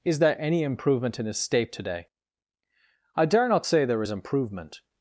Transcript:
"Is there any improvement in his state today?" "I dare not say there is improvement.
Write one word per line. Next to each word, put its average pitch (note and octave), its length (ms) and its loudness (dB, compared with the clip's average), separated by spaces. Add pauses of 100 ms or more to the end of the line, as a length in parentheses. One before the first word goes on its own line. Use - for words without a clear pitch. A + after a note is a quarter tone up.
"Is E3+ 140 0
there D#3 240 2
any D#3+ 220 0
improvement B2+ 560 0
in A2+ 80 -4
his G#2 100 -6
state A#2+ 340 -2
today?" F2+ 360 -8 (1080)
"I D#3+ 120 4
dare A3+ 200 4
not G#3+ 200 2
say D3+ 200 4
there A2+ 180 0
is G#2 100 -4
improvement. G2 720 -6 (200)